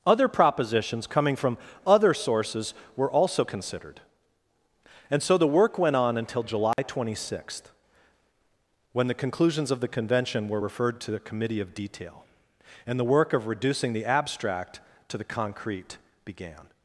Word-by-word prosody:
Other 255 +5 +6
propositions 115 - +2
coming 145 -2 +1
from 130 -3 -1 0.3
other 210 +3 +7
sources 110 - -2 0.2
were 135 +2 0
also 185 -1 +3
considered; 95 -2 -9 1.1
and 145 0 +2
so 185 +4 +5
the 165 -3 +4
work 195 +11 +4
went 155 -7 +3
on 120 -2 +2
until 115 +1 -3
July 115 +3 0
twenty 115 -6 -5
sixth, - - -10 1.2
when 125 0 +1
the 120 - -1
conclusions 150 +1 0
of 125 - -4
the 125 - -2
Convention 125 -1 -1
were 105 0 -3
referred 120 +4 -3
to 120 - -8
the 110 -1 -4
Committee 110 +1 -5
of 95 -2 -7
Detail, 100 -1 -12 0.6
and 120 +1 -3
the - - +1
work 145 +6 +4
of 110 - +1
reducing 130 +3 -1
the 110 0 -4
abstract 100 -10 -2 0.3
to - - -7
the - - -9
concrete 105 -3 -7 0.3
began. - - -15
120 Hz, 155 wpm, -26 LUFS, 110-140 Hz, 1.2 s, other